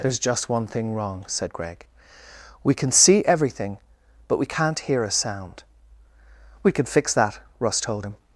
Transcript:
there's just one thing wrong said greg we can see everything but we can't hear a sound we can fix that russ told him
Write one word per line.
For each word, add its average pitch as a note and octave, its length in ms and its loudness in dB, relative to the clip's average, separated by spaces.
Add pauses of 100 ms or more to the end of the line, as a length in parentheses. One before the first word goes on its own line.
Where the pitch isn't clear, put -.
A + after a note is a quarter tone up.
there's C3 180 0
just - 300 -2
one A#2 160 0
thing A2 300 -4
wrong G2 320 -6
said - 260 -6
greg E2+ 320 -10 (760)
we C#3 100 2
can C3 180 0
see G3 340 6
everything A#2 520 0 (500)
but - 120 0
we C#3 80 0
can't D#3 320 -2
hear C3 240 0
a G2+ 80 -2
sound G2 520 -6 (1000)
we G3 80 4
can C3+ 140 0
fix - 280 0
that G#2+ 260 2 (200)
russ A2+ 220 0
told G#2 260 -4
him G#2 120 -10 (180)